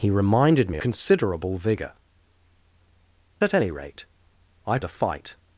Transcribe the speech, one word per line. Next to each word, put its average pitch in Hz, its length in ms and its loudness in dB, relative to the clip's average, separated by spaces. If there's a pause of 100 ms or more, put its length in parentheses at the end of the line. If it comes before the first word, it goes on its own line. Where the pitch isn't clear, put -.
He 104 80 0
reminded 110 600 4
me 78 120 -6
considerable 95 760 0
vigour; 90 360 -4 (1500)
at 202 100 0
any 139 160 2
rate 71 360 -12 (600)
I 117 180 0
a 87 40 -8
fight. - 460 -6 (240)